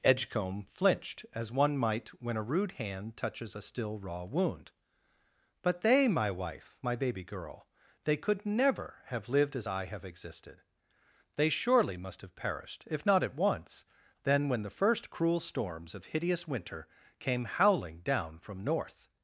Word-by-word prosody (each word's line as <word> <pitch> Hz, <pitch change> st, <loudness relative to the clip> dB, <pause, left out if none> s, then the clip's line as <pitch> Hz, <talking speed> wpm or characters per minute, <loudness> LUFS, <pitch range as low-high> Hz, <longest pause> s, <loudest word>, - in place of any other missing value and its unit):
Edgecombe 110 Hz, -6 st, +3 dB
flinched, -, -, +1 dB
as 115 Hz, -1 st, -5 dB
one 145 Hz, +3 st, +4 dB
might 110 Hz, -2 st, 0 dB
when 120 Hz, -1 st, -2 dB
a 110 Hz, -, -1 dB
rude 175 Hz, -, 0 dB
hand 105 Hz, -2 st, -6 dB
touches 115 Hz, -4 st, -5 dB
a 105 Hz, -, -7 dB
still 110 Hz, 0 st, -4 dB
raw 90 Hz, -2 st, -7 dB
wound. 90 Hz, -, -1 dB, 0.9 s
"But 180 Hz, 0 st, +1 dB
they, 260 Hz, +6 st, +7 dB
my 110 Hz, -, +3 dB
wife, 90 Hz, -4 st, -8 dB
my 120 Hz, 0 st, 0 dB
baby 120 Hz, -7 st, -2 dB
girl, 90 Hz, -, -10 dB, 0.4 s
they 150 Hz, 0 st, +3 dB
could 210 Hz, +4 st, 0 dB
never 245 Hz, +6 st, +1 dB
have 120 Hz, -3 st, -5 dB
lived 145 Hz, +1 st, +4 dB
as 115 Hz, -4 st, -3 dB
I 95 Hz, -1 st, -2 dB
have 95 Hz, 0 st, -9 dB
existed. 85 Hz, -2 st, -9 dB, 0.7 s
They 150 Hz, +2 st, +4 dB
surely 240 Hz, -, +4 dB
must 90 Hz, 0 st, -8 dB
have 95 Hz, -2 st, -15 dB
perished; -, -, -5 dB
if -, -, -3 dB
not -, -, +6 dB
at -, -, -3 dB
once, -, -, 0 dB, 0.4 s
then 140 Hz, +1 st, +4 dB
when 125 Hz, -5 st, +1 dB
the 105 Hz, -, -9 dB
first 215 Hz, +4 st, +3 dB
cruel 170 Hz, 0 st, +2 dB
storms 85 Hz, -, -4 dB
of -, -, -11 dB
hideous 170 Hz, +1 st, 0 dB
winter 135 Hz, -6 st, -5 dB, 0.3 s
came 125 Hz, -2 st, 0 dB
howling 155 Hz, -, +3 dB
down 80 Hz, -2 st, -1 dB
from 100 Hz, 0 st, -10 dB
north!" -, -, -2 dB
120 Hz, 165 wpm, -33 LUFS, 95-160 Hz, 0.9 s, they